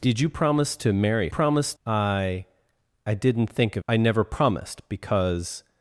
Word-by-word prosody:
"Did 125 -2 +1
you 160 +4 +2
promise 150 -2 +1
to 120 -7 +1
marry 105 +1 +1
promise?" 150 -2 +1
"I... 100 -4 -1 0.6
I 105 - -1
didn't 115 +1 +1
think 110 -1 0
of. - - -5
I 115 - +2
never 110 -1 +3
promised, - - -2
because..." 90 -4 -3
110 Hz, 155 wpm, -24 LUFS, 100-130 Hz, 0.6 s, never